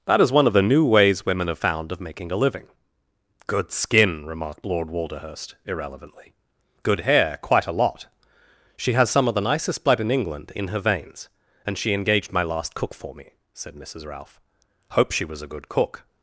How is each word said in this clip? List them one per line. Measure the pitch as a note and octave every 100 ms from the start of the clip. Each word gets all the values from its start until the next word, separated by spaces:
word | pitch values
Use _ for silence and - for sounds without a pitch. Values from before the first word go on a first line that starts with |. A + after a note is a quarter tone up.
That | - G#3+
is | C#3
one | C#3 C3+
of |
the | G2
new | G2 C#3+
ways | D3 G#2+ G2 F#2 -
women | F#2 F2
have | E2
found | F#2 D#2+ D#2+
of | F2
making | E2 D#2 E2+
a | F#2+
living." | C3+ A#2 - _ _ _ _ _ _ _ -
"Good | G2+ F#2
skin," | - - A2 G#2 D#2
remarked | D2 D#2+ D#2 D2+
Lord | G2+ E2+ D#2+
Walderhurst, | E2+ D#2+ D2 D#2+ C#2+ - -
irrelevantly. | - F2 D2 C2+ D#2+ - - _ _ _ _ _
"Good | - G2+
hair | A#2+ C#3+ E2 C#2+
quite | - A#2 -
a |
lot." | E2+ A#2+ - - _ _ _ _ _ _ -
"She | -
has | A#2+ A#2
some | C#3+ B2+
of |
the | G#2 G#2
nicest | D3+ - -
blood | - A#2+
in | A2
England | C3+ F2+ D2 -
in | - F#2+
her | G#2
veins, | G2+ F#2 C#2 - - _ _ _
and | - G2
she | A2+
engaged | G2+ G2+ G#2+ -
my | F#2
last | E2+ E2 -
cook | - G#2+
for | - D2
me," | D2 - _ _
said | - F2+
Missus | D2 - E2
Ralph. | D2+ C#2 C#2 _ _ _ _ _ _
"Hope | - B2+
she | -
was | D#2+ D2+
a | D2
good | D2+ -
cook." | - - - _ _